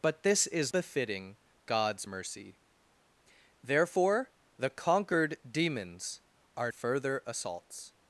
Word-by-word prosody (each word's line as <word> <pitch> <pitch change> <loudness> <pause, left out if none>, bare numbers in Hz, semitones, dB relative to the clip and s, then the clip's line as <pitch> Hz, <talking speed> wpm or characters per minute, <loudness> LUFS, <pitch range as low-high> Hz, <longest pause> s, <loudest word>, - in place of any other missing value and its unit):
But 155 0 +1
this 200 0 +6
is 155 -5 0
befitting 105 - -2 0.3
God's 105 -3 0
mercy. 95 -2 -10 1.0
Therefore 180 - +3 0.2
the 130 +1 -1
conquered 165 0 +2
demons 120 - -2 0.3
are 120 0 -1
further 135 +3 -1
assaults. 100 -7 -7
135 Hz, 95 wpm, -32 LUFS, 110-170 Hz, 1.0 s, this